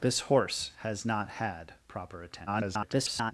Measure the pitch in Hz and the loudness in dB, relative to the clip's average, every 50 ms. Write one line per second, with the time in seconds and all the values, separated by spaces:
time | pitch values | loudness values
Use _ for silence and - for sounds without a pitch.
0 | - 127 120 - - - 143 131 101 90 - - - - - - - 113 107 101 | 4 4 2 2 4 6 6 6 6 4 -2 -6 -6 -8 -10 -6 -6 -4 -4 -2
1 | - 117 113 104 101 95 - - 113 104 90 82 85 - - - _ - - 104 | -2 0 0 0 -2 -4 -4 -4 -4 -4 -4 -6 -12 -16 -18 -20 _ -12 -10 -10
2 | 90 90 - 85 87 90 - - 98 98 101 107 107 98 92 104 104 - - 135 | -10 -10 -12 -14 -12 -14 -14 -10 -6 -2 -2 0 0 0 -2 -2 -2 2 2 2
3 | - - - - 117 113 | 2 2 0 0 0 0